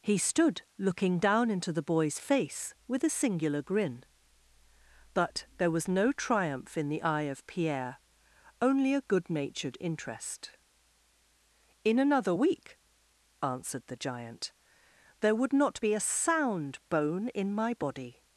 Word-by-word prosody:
He 210 -2 +3
stood 315 - +3
looking 190 -2 +1
down 215 +5 +4
into 180 -3 -2
the 165 0 -2
boy's 160 -1 +1
face 280 -1 0
with 265 +4 -2
a 325 - +5
singular 165 - 0
grin. 170 - -2 1.1
But - - 0
there 175 - +3
was 165 -1 -1
no 195 +7 +4
triumph 185 - -1
in 155 -3 -1
the 155 +1 -3
eye 155 -2 +1
of 140 -2 -6
Pierre 140 -8 -3 0.6
only 270 +2 +4
a 280 - +2
good 190 -8 0
natured 140 -4 -4
interest. 165 -3 -7 1.3
"In 220 +3 +4
another 270 -8 +4
week," 325 - +1 0.6
answered 130 -2 -4
the 125 - -9
giant, 120 -2 -7 0.7
"there 215 0 +4
would 270 +4 0
not 280 -2 +3
be 215 -2 +2
a 215 - 0
sound 215 - +2
bone 165 +7 0
in 200 -3 -3
my 225 +2 0
body." 135 - -7
180 Hz, 140 wpm, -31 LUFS, 150-235 Hz, 1.3 s, a